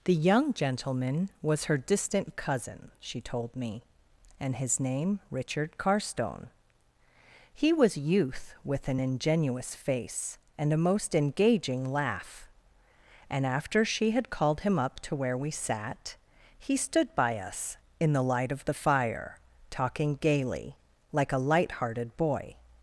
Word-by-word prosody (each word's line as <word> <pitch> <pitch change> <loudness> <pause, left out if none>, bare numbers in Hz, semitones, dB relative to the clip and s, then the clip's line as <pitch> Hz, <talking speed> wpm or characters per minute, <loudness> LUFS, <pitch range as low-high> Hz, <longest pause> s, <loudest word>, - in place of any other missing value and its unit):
The 180 - +5
young 200 - +5
gentleman 135 - -1
was 155 0 +1
her 155 - +3
distant 195 - 0
cousin, 135 -5 -5
she 125 - -8
told 120 0 -6
me, 120 -2 -7 0.6
and 135 -2 -3
his 130 -1 +2
name 140 +10 -1
Richard 150 +4 -4
Carstone. 200 +1 -1 1.1
He 300 +2 +3
was 240 - +5
youth 150 -1 0
with 140 0 -3
an 130 -2 0
ingenuous 130 0 0
face 125 -7 -3 0.2
and 150 0 +1
a - - +4
most 180 +2 +2
engaging 145 - +3
laugh; 145 0 -3 0.8
and 135 -1 -1
after 150 - +2
she 220 0 +2
had 255 +1 0
called 150 0 +1
him 200 -3 +2
up 130 0 -2
to 160 - -5
where 125 -2 -1
we 145 +4 -3
sat, - - -5 0.4
he 275 -1 -1
stood 315 +2 +2
by 115 -2 +3
us, 95 -3 -6 0.2
in 160 -2 +3
the 135 -2 +3
light 130 +2 +1
of 140 - -7
the 150 - 0
fire, 135 -6 +1 0.3
talking 145 +4 -1
gaily, 140 -4 0 0.3
like 140 -2 +1
a 130 -1 +2
light 160 +5 +4
hearted 120 -1 -4
boy. 150 -6 -1
145 Hz, 145 wpm, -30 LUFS, 130-175 Hz, 1.1 s, The